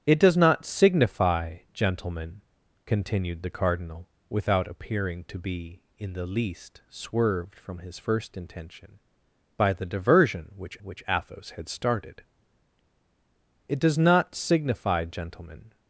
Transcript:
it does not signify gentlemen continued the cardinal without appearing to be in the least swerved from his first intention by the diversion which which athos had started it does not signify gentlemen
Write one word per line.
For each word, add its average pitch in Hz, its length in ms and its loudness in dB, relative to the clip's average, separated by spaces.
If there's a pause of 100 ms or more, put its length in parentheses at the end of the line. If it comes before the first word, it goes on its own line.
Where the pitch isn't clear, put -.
it 151 140 4
does 180 160 6
not 165 300 4
signify 90 920 2 (140)
gentlemen 87 680 -4 (460)
continued 92 560 -2
the 90 80 -6
cardinal 87 580 -4 (200)
without 101 380 0
appearing 87 580 -6
to - 120 -12
be 87 480 -8 (140)
in 95 140 -8
the 90 120 -6
least 98 640 -6
swerved 101 640 -2
from - 260 -12
his 87 200 -14
first - 360 -4
intention 85 640 -14 (580)
by 98 160 4
the 95 120 -6
diversion 98 720 2
which 92 260 -12
which 95 260 -14
athos - 420 -4
had - 180 -12
started - 560 -4 (1400)
it 139 100 -2
does 160 200 2
not 175 360 4
signify 120 680 0
gentlemen 82 720 -12 (160)